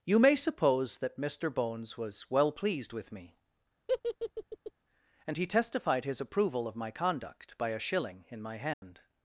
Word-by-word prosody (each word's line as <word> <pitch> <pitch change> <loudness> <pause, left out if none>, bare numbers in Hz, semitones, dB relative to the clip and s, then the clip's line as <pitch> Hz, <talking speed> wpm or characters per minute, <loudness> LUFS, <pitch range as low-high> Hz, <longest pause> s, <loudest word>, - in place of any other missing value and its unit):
"You 200 +5 +4
may 270 +5 +9
suppose 135 - +4
that 130 0 -6
Mister 145 +3 0
Bones 115 -3 -3
was 110 -2 -3
well 145 +3 +4
pleased 150 - -2
with 110 -3 -10
me; 90 -5 -16 1.9
and 155 -1 -5
he 180 - 0
testified 225 - +2
his 135 -1 -1
approval 135 - -1
of 110 - -12
my 110 -1 -7
conduct 170 -6 -4
by 115 -2 -2
a 110 0 -5
shilling 95 - -2
in 115 -3 -13
my 110 0 -9
hand. 95 - -7
130 Hz, 160 wpm, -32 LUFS, 115-175 Hz, 1.9 s, may